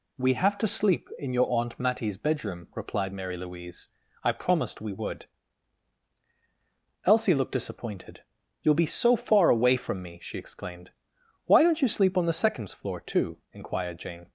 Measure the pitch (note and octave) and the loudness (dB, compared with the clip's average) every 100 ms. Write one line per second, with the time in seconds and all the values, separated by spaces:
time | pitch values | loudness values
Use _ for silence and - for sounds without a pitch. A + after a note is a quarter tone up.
0 | _ - C3 B2 G3 - A3 - G#3 F3 | _ -2 0 4 2 2 -2 2 2 0
1 | - - C3+ B2 B2 A#2+ A#2+ - B2+ B2 | -4 -8 -2 0 2 2 -2 -2 -2 0
2 | G#2+ G2+ D3+ D#3 G#2+ F2 F2 - - G#2+ | -4 -2 -2 0 -2 -6 -8 -10 -4 -2
3 | G2 G2 F#2 F2+ F2+ F2+ F2 - - _ | -2 -4 -6 -6 -6 -8 -8 -8 -10 _
4 | _ _ B2 A#2 - F3 A#2 - A2 G2+ | _ _ -4 -2 0 0 0 -4 -6 -4
5 | G#2 E2+ - _ _ _ _ _ _ _ | -4 -6 -12 _ _ _ _ _ _ _
6 | _ _ _ _ _ _ _ _ _ _ | _ _ _ _ _ _ _ _ _ _
7 | - G#3+ - C#3 B2+ - - - A2+ G2 | 4 4 4 2 2 -2 -4 -6 -8 -8
8 | - - _ _ _ _ D#3 D3+ D#3+ - | -12 -16 _ _ _ _ 2 2 2 2
9 | A#3+ B3 - G#3 E3 A#2 B2 B2+ - F#2+ | 2 2 2 4 6 4 4 2 0 -6
10 | F2+ E2+ - G2 - - F#2 F2 F2+ _ | -6 -12 -10 -8 -10 -8 -8 -10 -16 _
11 | _ _ _ _ - G#3+ E4+ D#4+ B3 - | _ _ _ _ 4 6 6 2 0 2
12 | F#3+ F#3 E3+ E3 G#3+ E3+ G2+ - G#2 F2+ | 2 2 0 2 0 -2 -8 -6 -6 -6
13 | - F#3 F#2+ E2+ _ G#2 - F#2+ F2+ E2+ | -2 -2 -2 -6 _ -14 -6 -4 -4 -6
14 | F#2 E2+ F2 | -10 -12 -14